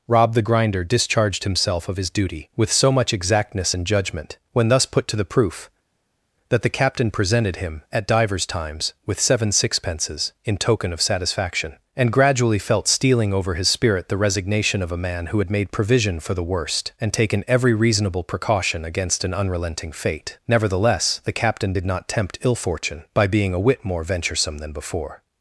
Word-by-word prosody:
Rob 115 -1 +5
the 120 - +3
Grinder 110 -4 +1
discharged 105 0 +1
himself 90 -3 0
of 100 - -5
his 95 -3 -2
duty 85 -6 -4
with 110 -2 0
so 135 - +6
much 125 -3 +2
exactness 100 -2 0
and 90 -1 -5
judgment, 100 -2 -2 0.2
when 115 -2 +3
thus 130 +1 +6
put 135 - -1
to 110 - -2
the 105 - -1
proof, - - -1 0.8
that - - +2
the - - +1
Captain 135 -3 +1
presented 105 -2 0
him, 80 -5 -8
at 110 -3 -2
divers 110 -4 +2
times, 80 -1 -4
with - - -4
seven 115 -5 +3
sixpences, 95 - 0
in 105 - -2
token 100 -1 0
of 80 - -2
satisfaction; 90 -1 -1 0.2
and 125 -3 +2
gradually 125 -5 +4
felt 80 - 0
stealing 115 -7 +4
over 95 -2 -2
his 95 0 +2
spirit 95 -4 +2
the 100 - -2
resignation 105 0 0
of 90 -1 -5
a 85 - -5
man 90 -1 -5
who 105 +6 -1
had 100 -2 -1
made 100 -2 -2
provision 110 -6 +1
for 100 - -5
the 90 - -3
worst, 95 +2 -2
and 105 -2 -3
taken 105 -2 +1
every 125 -1 +4
reasonable 105 -5 +1
precaution 80 - -1
against 90 +4 -1
an 90 -1 -3
unrelenting 85 -5 -4
fate. - - -6
Nevertheless, 110 -2 +2
the - - -3
Captain 95 - -1
did 95 -1 -3
not 90 -2 -4
tempt 110 -6 -3
ill 125 -2 +2
fortune, 80 -6 -5
by 105 -2 +4
being 100 -2 +1
a 90 - -2
whit 125 +1 +1
more 90 -4 -4
venturesome 85 -4 -1
than 75 0 -11
before. - - -8
100 Hz, 185 wpm, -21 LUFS, 90-115 Hz, 0.8 s, so